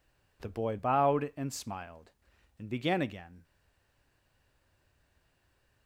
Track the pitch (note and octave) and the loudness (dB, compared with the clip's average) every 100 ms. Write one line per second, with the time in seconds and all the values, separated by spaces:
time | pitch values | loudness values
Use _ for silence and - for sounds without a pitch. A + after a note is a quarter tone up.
0 | _ _ _ _ G#2+ G#2+ A2+ G#2+ B2 C#3 | _ _ _ _ -8 -2 -2 0 2 6
1 | C#3+ C#3+ D3 - C#3 - - F#2 F2 E2 | 6 4 0 -4 -6 -6 -6 -8 -8 -14
2 | D#2 _ _ _ _ - G#2+ B2 C#3+ F#3 | -20 _ _ _ _ -14 -6 -2 2 2
3 | B2+ G2 E2+ F2+ - _ _ _ _ _ | 0 -4 -14 -18 -20 _ _ _ _ _
4 | _ _ _ _ _ _ _ _ _ _ | _ _ _ _ _ _ _ _ _ _
5 | _ _ _ _ _ _ _ _ | _ _ _ _ _ _ _ _